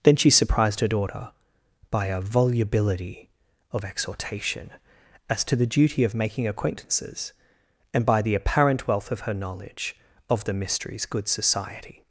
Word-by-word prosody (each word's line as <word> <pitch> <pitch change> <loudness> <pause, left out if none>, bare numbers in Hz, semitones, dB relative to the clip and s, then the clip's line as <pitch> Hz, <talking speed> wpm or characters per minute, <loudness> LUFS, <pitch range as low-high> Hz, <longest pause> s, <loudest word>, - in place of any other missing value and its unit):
Then 145 0 +9
she 150 +1 +6
surprised 110 -5 +5
her 110 - +2
daughter 105 -3 -3 0.6
by 105 -3 -1
a 95 -1 -3
volubility 105 -4 0 0.4
of - - -4
exhortation - - -5 0.6
as - - +1
to - - +1
the 120 0 +2
duty 145 +2 +3
of 115 - 0
making 115 +2 -2
acquaintances, 105 - -3 0.6
and 120 - +1
by 110 -2 +4
the 105 -1 0
apparent 140 +5 +2
wealth 100 +4 -1
of 115 -5 -4
her 110 - -4
knowledge 95 -1 -7 0.3
of 115 -3 0
the 105 - -2
mysteries 95 -1 -3
good - - -5
society. - - 0
110 Hz, 150 wpm, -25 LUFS, 100-120 Hz, 0.6 s, Then